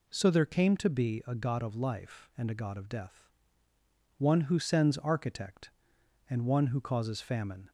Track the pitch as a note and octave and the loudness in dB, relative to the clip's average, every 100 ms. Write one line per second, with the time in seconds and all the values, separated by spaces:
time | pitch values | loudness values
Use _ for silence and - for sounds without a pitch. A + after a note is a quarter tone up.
0 | _ - F#3+ E3 D3+ - F#3+ G3 G3 B2+ | _ 2 4 4 2 4 4 4 2 0
1 | A#2 A2 - A#2+ A#2+ A#2 A#2 A2 C3 G2+ | -2 -2 -6 -4 -2 -2 -4 -4 -4 -4
2 | G2 - - - A2+ A2 G#2 G2+ G2 A#2 | -10 -20 -18 -8 -6 -4 -6 -8 -8 -10
3 | - _ _ _ _ _ _ _ _ _ | -10 _ _ _ _ _ _ _ _ _
4 | _ _ C#3 E3+ C#3+ E3+ - E3 D3+ C#3 | _ _ 2 4 4 0 2 4 4 2
5 | D3 D#3+ B2 - F#2+ - - _ _ _ | -2 -2 -2 -8 -12 -14 -20 _ _ _
6 | _ _ _ B2 A#2+ C#3+ C#3 C3 - B2 | _ _ _ -2 2 2 2 -2 -2 -2
7 | A2+ G#2+ - A#2 G2+ F#2+ G2 | -2 -6 -4 -4 -4 -8 -14